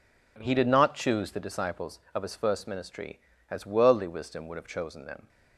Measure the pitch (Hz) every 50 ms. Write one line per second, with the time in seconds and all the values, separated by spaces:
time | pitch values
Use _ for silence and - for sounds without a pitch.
0 | _ _ _ _ _ _ _ 110 110 123 131 131 127 123 131 135 147 147 - -
1 | - 135 117 107 98 - - 104 92 98 - - 98 90 85 - 87 78 - -
2 | _ _ _ 104 95 92 - - - 107 101 - - 110 101 92 87 - - -
3 | 85 78 - _ _ _ _ _ _ _ 95 90 - 101 101 110 120 127 127 107
4 | 95 85 85 82 76 - - 82 80 80 85 82 78 - - 95 85 78 - 78
5 | 67 76 - - - _ _ _ _ _ _